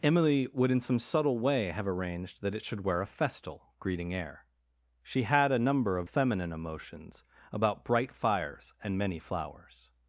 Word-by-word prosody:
Emily 150 -4 +5
would 130 -1 +2
in 125 -1 +4
some 125 0 +1
subtle 145 +1 +2
way 130 -2 +2
have 100 +4 -4
arranged 90 -1 -4
that 100 0 -2
it 110 - -6
should 105 -4 -5
wear 95 -2 +1
a - - -2
festal, 100 - -5
greeting 90 -2 -3
air. 80 -9 -7 0.6
She 130 - -1
had 140 +2 +5
a 130 - +4
number 120 -6 +2
of 90 -1 -4
feminine 95 -5 0
emotions 80 -1 -10 0.3
about - - +1
bright - - +2
fires - - -2
and 100 -3 -3
many 95 -4 -1
flowers. 60 -5 -8
100 Hz, 170 wpm, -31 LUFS, 90-130 Hz, 0.6 s, Emily